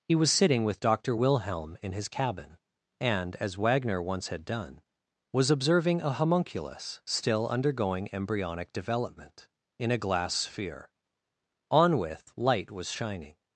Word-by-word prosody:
He 165 - +5
was 160 -3 +6
sitting 140 - +6
with 105 -3 -1
Doctor 110 +2 +2
Wilhelm 100 - 0
in 100 -2 -6
his 105 +1 -5
cabin, - - -4 0.4
and, 95 -8 0
as 105 -4 -5
Wagner 115 -4 +2
once 95 +1 -4
had 85 -3 -8
done, 115 0 -7 0.5
was 130 +3 +4
observing 170 +4 +4
a 150 -3 -1
homunculus 170 +5 -1
still 110 +1 +1
undergoing 120 -7 -1
embryonic 95 -3 -4
development 110 - -6 0.3
in 120 -1 -1
a 120 - +2
glass 90 -4 -1
sphere - - -4 0.8
on 160 +2 +7
with 80 -8 -7
light 120 -5 +1
was 90 -4 -7
shining. 95 -10 -6
110 Hz, 140 wpm, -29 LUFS, 95-130 Hz, 0.8 s, on